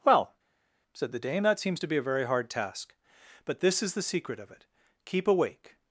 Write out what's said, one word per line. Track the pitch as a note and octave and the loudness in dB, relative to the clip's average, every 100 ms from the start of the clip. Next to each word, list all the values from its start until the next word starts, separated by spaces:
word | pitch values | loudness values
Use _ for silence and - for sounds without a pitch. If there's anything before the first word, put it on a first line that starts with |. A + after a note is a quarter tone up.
Well,'' | - F#3+ F#2+ _ _ _ _ _ _ | 8 6 4 _ _ _ _ _ _
said | - B2 | -8 -6
the | A#2+ | -4
dame, | B2 E3+ | -4 0
'that | G#3 G#3+ | 2 2
seems | F#3+ F3 | -2 -4
to | D#3+ | -2
be | D3+ | -2
a | |
very | B2+ C3+ B2 | 0 -2 0
hard | B2+ A#2+ | -2 -2
task. | A#2+ G2+ - - _ _ _ - - | -6 -6 -8 -16 _ _ _ -20 -12
But | - C#3 | -8 0
this | F#3 F#3 | 0 0
is | G3+ | -4
the | G#3 | -4
secret | - F3 - G#2+ | -4 -6 -6 -12
of | G2+ | -14
it, | - _ _ _ _ | -20 _ _ _ _
keep | - F#3 F#3 | -4 -2 2
awake | F#3+ A#2+ - - _ _ | 2 2 -2 -20 _ _